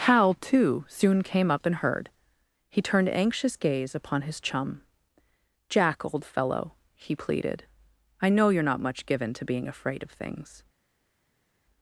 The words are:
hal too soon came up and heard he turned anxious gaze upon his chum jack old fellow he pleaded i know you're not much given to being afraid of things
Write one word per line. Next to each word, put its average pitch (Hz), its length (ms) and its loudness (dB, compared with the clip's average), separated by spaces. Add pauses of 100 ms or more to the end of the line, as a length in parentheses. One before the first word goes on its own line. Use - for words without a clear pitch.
hal 214 280 6
too 180 540 2
soon 190 340 2
came 185 300 0
up 143 120 -2
and 170 120 0
heard - 340 -2 (640)
he 208 100 0
turned 185 260 0
anxious 226 480 -2
gaze 135 380 -2
upon - 300 -4
his 156 180 -10
chum 139 400 -6 (880)
jack 170 340 2
old - 220 -6
fellow - 480 -4 (220)
he - 200 -6
pleaded - 500 -6 (540)
i 190 100 2
know 208 200 4
you're 160 220 2
not 135 80 -2
much - 260 -6
given 123 300 -2
to - 100 -10
being 123 220 -4
afraid 135 340 -8
of - 80 -12
things - 540 -12 (1200)